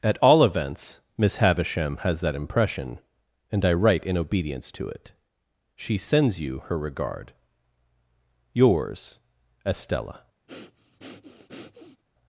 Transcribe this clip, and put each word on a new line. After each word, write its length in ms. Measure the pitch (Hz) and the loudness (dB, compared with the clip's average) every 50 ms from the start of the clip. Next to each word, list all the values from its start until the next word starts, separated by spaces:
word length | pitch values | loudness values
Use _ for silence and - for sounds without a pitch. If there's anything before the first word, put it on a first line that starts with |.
| - | 2
At 140 | 107 - - | 0 2 4
all 220 | - 131 151 160 143 | 6 6 8 8 6
events 560 | 101 85 90 73 69 71 - - - - - _ _ _ | 4 4 -2 -4 -4 -6 -10 -12 -16 -16 -18 _ _ _
Miss 200 | - 107 98 - | 0 0 0 2
Havisham 640 | - 113 92 85 87 85 - - 87 78 71 71 - | 4 4 4 4 2 0 -2 -2 -2 -2 -2 -4 -4
has 220 | - 95 85 80 | -2 -2 -2 0
that 160 | 92 78 69 | -2 -4 -2
impression, 640 | 71 73 - - 123 110 95 - - 69 64 60 - _ _ _ _ _ _ _ _ _ _ | -4 -8 -2 0 0 0 0 -2 -8 -10 -10 -12 -14 _ _ _ _ _ _ _ _ _ _
and 140 | - 101 95 | -4 0 2
I 80 | 92 | 2
write 320 | 85 87 101 113 95 80 - | 2 4 4 4 2 2 0
in 120 | 92 90 | -2 -2
obedience 540 | 87 82 - 107 92 80 76 69 64 - - | -2 -2 0 -2 -2 -2 -2 -6 -8 -10 -14
to 160 | - - 58 50 | -10 -10 -8 -8
it. 220 | - - _ - _ _ _ _ _ _ _ _ _ _ _ _ _ | -8 -14 _ -20 _ _ _ _ _ _ _ _ _ _ _ _ _
She 220 | - - - 113 | -16 -6 -4 -4
sends 420 | 98 - - 147 151 151 123 95 90 | -4 -2 0 2 2 2 2 0 -2
you 220 | 76 65 65 71 - | -6 -6 -6 -8 -6
her 120 | - 90 80 | -6 -4 -4
regard. 540 | 76 76 69 - 73 - 50 50 - - _ _ _ _ _ _ _ _ _ _ _ _ _ _ _ _ _ _ _ _ _ _ _ _ | -4 -6 -6 -6 -6 -6 -8 -10 -14 -18 _ _ _ _ _ _ _ _ _ _ _ _ _ _ _ _ _ _ _ _ _ _ _ _
"Yours, 680 | _ 120 131 120 92 78 60 50 50 - - - - _ _ _ _ _ _ _ _ _ _ | _ 6 6 6 6 4 0 -4 -10 -12 -14 -18 -20 _ _ _ _ _ _ _ _ _ _
ESTELLA." 580 | 98 90 - - - 87 64 53 50 - - _ _ _ _ _ _ - - - - _ _ _ _ _ _ - - - - _ - - _ - _ - - - - _ 480 330 320 269 _ _ _ _ _ _ | -6 -4 -4 -4 -6 -4 -6 -6 -10 -14 -18 _ _ _ _ _ _ -20 -20 -20 -20 _ _ _ _ _ _ -20 -20 -20 -20 _ -20 -20 _ -20 _ -20 -20 -20 -20 _ -20 -20 -20 -20 _ _ _ _ _ _